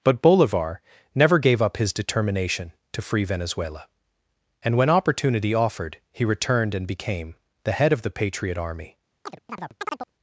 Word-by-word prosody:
But 130 -3 +3
Bolivar 130 - +4 0.3
never 155 +6 +6
gave 130 -6 +4
up 105 - +1
his 105 -5 0
determination 95 -4 -2 0.2
to - - -6
free 105 -2 -1
Venezuela. 85 -4 -5 0.8
And 115 0 0
when 130 +4 +4
opportunity 140 - +2
offered, 110 -9 -2
he - - -3
returned 110 0 0
and 95 -1 -4
became 90 -4 -7 0.3
the - - 0
head 150 +3 +3
of 140 -7 +2
the 115 - -4
Patriot 95 -2 -4
Army. 85 -1 -9
105 Hz, 140 wpm, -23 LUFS, 90-125 Hz, 0.8 s, never